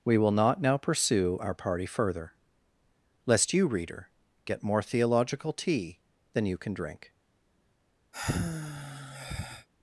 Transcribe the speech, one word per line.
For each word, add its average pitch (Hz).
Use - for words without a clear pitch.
We 117
will 107
not 110
now 139
pursue 95
our 101
party 90
further, 87
lest 117
you, 185
Reader, 90
get -
more 104
theological 120
tea 107
than 110
you 92
can 104
drink. 85